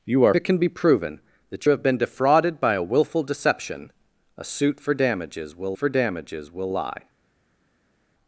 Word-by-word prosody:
You 125 +2 +3
are - - +7
it 175 - +1
can 185 -2 +2
be 175 0 +2
proven - - +1 0.3
that - - -11
have 145 - +4
been 130 -2 +2
defrauded 145 +7 +2
by 105 - +3
a 95 - -1
willful 155 - +1
deception, 145 +1 -3 0.5
a - - -12
suit 145 0 -1
for 145 - -1
damages 90 - -3
will 95 +2 -6
for 145 +9 -1
damages 85 - -3
will 95 +2 -7
lie." 95 - -5
130 Hz, 165 wpm, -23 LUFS, 95-145 Hz, 0.5 s, are